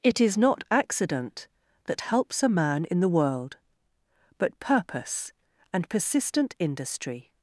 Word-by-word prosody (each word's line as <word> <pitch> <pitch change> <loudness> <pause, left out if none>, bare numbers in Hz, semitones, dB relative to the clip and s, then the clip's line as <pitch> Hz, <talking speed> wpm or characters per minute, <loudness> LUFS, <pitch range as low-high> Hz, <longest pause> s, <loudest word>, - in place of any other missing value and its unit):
It 250 -2 +4
is 225 -4 +5
not 255 +5 +4
accident 150 - 0 0.4
that - - -3
helps 255 +4 0
a - - +6
man 160 -6 +2
in 175 +2 0
the 190 - +4
world, 140 -6 0 0.8
but - - -1
purpose - - -1 0.4
and 185 -3 -2
persistent 270 - +1
industry. 135 -5 -5
175 Hz, 130 wpm, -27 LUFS, 145-240 Hz, 0.8 s, a